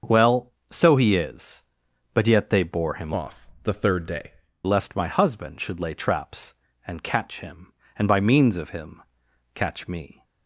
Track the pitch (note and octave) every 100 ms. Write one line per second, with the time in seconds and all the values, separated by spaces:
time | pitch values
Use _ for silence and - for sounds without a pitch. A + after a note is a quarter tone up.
0 | - A2+ A#2 B2+ - _ _ - E3+ C#3
1 | A2+ F#2 D2 B1 - - _ _ _ _
2 | _ - G#2+ A2 - G2+ E2+ E2+ E2 -
3 | D#2 F2 D2 - - - - G2 G#2 F#2
4 | E2 E2+ - _ _ _ F#2+ G2+ - -
5 | F2 - F#3+ A2 D#2 D#2 - F2 E2+ D#2
6 | - E2 D2 - - _ _ _ - E2
7 | - A#2+ A2 - E2+ E2+ F2+ _ _ -
8 | G#2 G2 G#2 C#3 C3 F2 D2+ E2+ D#2 D#2
9 | _ _ _ _ _ - F2+ - - F2
10 | C#2+ - _ _